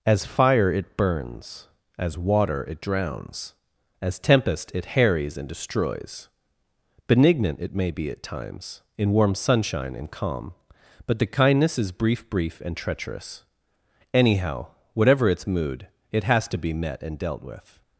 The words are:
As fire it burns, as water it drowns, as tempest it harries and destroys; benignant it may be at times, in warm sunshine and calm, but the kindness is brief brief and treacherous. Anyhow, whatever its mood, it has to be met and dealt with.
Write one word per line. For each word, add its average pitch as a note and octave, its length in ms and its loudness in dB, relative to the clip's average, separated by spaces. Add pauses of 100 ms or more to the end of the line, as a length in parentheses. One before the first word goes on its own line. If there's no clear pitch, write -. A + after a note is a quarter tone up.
As G#2+ 220 2
fire B2+ 460 4
it F2+ 260 -4
burns, C#2+ 680 -2 (320)
as E2+ 180 -4
water F2+ 460 0
it D#2 180 -8
drowns, D2 760 -6 (460)
as F#2 160 -4
tempest B2+ 560 2
it - 220 -6
harries E2 420 2
and C#2+ 120 -8
destroys; - 800 -6 (800)
benignant B2 500 4
it E2 140 -8
may F#2 160 -2
be D2+ 220 -6
at - 100 -12
times, - 600 -12 (160)
in G2+ 100 2
warm G#2 240 4
sunshine F2+ 600 -2
and C#2 160 -10
calm, C2+ 420 -8 (540)
but A#2 100 -2
the A2+ 80 0
kindness C#3 540 4
is G2 120 -2
brief A2+ 380 -2
brief E2+ 320 -2
and E2+ 160 -6
treacherous. - 680 -8 (680)
Anyhow, F2+ 540 2 (260)
whatever A#2+ 380 6
its - 160 -2
mood, D#2 400 -2 (240)
it G#2+ 140 0
has A#2 240 2
to - 100 -4
be D#2+ 160 -2
met D#2+ 280 -6
and D#2 160 -8
dealt D#2 240 -6
with. - 380 -16 (200)